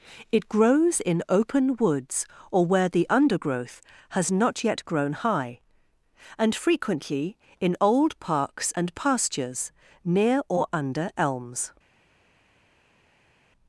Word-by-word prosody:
It 220 -4 +1
grows 270 +11 +5
in 170 -1 -1
open 260 +7 +2
woods 145 - 0 0.3
or 185 -3 +4
where 185 0 +3
the 175 0 +1
undergrowth 160 - +1 0.3
has 185 -1 0
not 225 +8 +1
yet 215 -2 -1
grown 145 -4 -1
high, 145 - -2 0.8
and 220 0 +2
frequently 185 - -2 0.2
in 180 -1 0
old 255 +10 +4
parks 150 -5 -2
and 175 0 -2
pastures 145 - -1 0.3
near 210 +10 +3
or 180 - 0
under 155 -2 -3
elms. 125 -4 -3
185 Hz, 110 wpm, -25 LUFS, 145-225 Hz, 0.8 s, grows